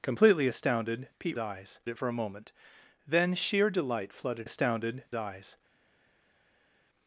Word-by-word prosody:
Completely 200 Hz, -11 st, +6 dB
astounded, 115 Hz, 0 st, -1 dB
Pete 170 Hz, -6 st, -4 dB
eyes 100 Hz, -4 st, -7 dB
it 115 Hz, -1 st, -7 dB
for 125 Hz, -, -2 dB
a 120 Hz, -, -2 dB
moment. 105 Hz, -3 st, -6 dB, 0.6 s
Then 175 Hz, +4 st, +4 dB
sheer 200 Hz, +2 st, +4 dB
delight 120 Hz, -, -2 dB
flooded 115 Hz, -3 st, -6 dB
astounded 115 Hz, +1 st, -2 dB
eyes. 100 Hz, -4 st, -7 dB
120 Hz, 120 wpm, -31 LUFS, 110-155 Hz, 0.6 s, Completely